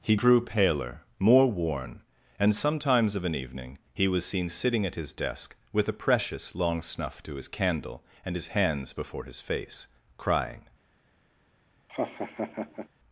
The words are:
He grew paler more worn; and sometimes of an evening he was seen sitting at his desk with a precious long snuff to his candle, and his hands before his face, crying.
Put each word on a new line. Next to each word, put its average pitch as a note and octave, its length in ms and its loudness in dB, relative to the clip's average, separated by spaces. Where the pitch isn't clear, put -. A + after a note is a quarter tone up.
He G#2+ 140 4
grew A#2+ 280 6
paler D#2+ 600 0
more B2+ 320 6
worn; D#2+ 520 -4
and G#2 160 4
sometimes B2 640 2
of F2 80 -2
an E2+ 100 -2
evening C2 440 -8
he F#2+ 140 2
was F2+ 180 2
seen F2+ 240 0
sitting A2+ 380 0
at E2 80 -4
his D#2 180 -6
desk - 440 -4
with G#2 160 2
a G#2 40 -2
precious - 640 -2
long E2+ 280 0
snuff - 420 -4
to D2 100 -8
his C2+ 140 -8
candle, D#2 540 -2
and F2+ 120 -4
his E2 120 -2
hands D#2 440 0
before C#2 320 -6
his B1+ 160 -10
face, - 480 -6
crying. B1 520 -2